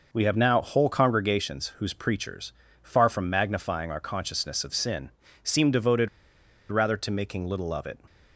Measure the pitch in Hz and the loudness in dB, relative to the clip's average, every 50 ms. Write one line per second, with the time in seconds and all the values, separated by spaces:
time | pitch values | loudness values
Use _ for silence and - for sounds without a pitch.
0 | _ _ - 113 104 104 101 110 120 127 120 117 - - - 139 147 139 - - | _ _ -2 2 2 2 4 4 4 4 4 4 2 2 2 2 2 2 4 4
1 | 131 127 117 107 98 104 101 101 - - 73 69 - - - - 107 95 - _ | 4 6 6 4 4 2 0 0 0 -4 -8 -8 -10 -10 -8 -6 -6 -6 -6 _
2 | - 120 110 95 - - 50 - - - _ _ _ _ _ _ _ - - 127 | -2 -2 -2 -2 -4 -10 -12 -14 -16 -16 _ _ _ _ _ _ _ 0 4 4
3 | 117 113 - - 92 90 92 95 104 101 104 92 - - 87 80 82 82 76 76 | 4 4 4 0 -2 0 0 0 0 0 -2 -4 -2 -4 -4 -4 -4 -4 -6 -8
4 | - - - 95 90 - 80 - - 73 71 - - - - - - 123 101 73 | -8 -6 -6 -6 -6 -6 -6 -6 -6 -4 -6 -6 -6 -4 -4 -4 -4 -2 -4 -6
5 | 67 - _ _ _ - - _ _ - - 151 156 147 127 123 107 120 120 120 | -8 -12 _ _ _ -20 -20 _ _ 0 2 4 4 4 2 2 2 2 4 2
6 | 117 107 _ _ _ _ _ _ _ _ _ _ _ - 104 110 110 107 110 107 | 2 -2 _ _ _ _ _ _ _ _ _ _ _ -2 0 0 2 2 0 -2
7 | - - 104 101 101 - - 95 87 90 98 92 90 82 80 71 67 69 - _ | -2 -4 -4 -4 -4 -4 -6 -6 -4 -4 -4 -4 -4 -6 -6 -6 -8 -10 -14 _
8 | _ _ _ _ _ _ _ | _ _ _ _ _ _ _